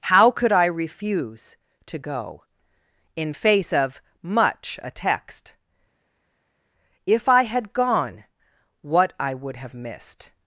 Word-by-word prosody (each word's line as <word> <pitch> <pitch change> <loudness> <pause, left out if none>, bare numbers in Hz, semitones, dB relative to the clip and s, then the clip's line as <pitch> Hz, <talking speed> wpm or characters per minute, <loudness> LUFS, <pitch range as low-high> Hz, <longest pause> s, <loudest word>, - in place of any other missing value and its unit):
How 200 +6 +8
could 235 -2 0
I 180 -3 +6
refuse 165 - -5 0.3
to - - -8
go, - - -9 0.7
in 155 -2 -4
face 200 +3 +3
of 135 -1 0 0.2
much 210 +6 0
a - - -9
text? - - -4 1.5
If 225 +3 +2
I 255 0 +8
had 235 -3 -4
gone, 250 0 0 0.6
what 175 +5 +2
I 135 - -2
would 135 0 -10
have 125 -1 -13
missed! 120 -1 -7
175 Hz, 120 wpm, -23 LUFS, 140-220 Hz, 1.5 s, How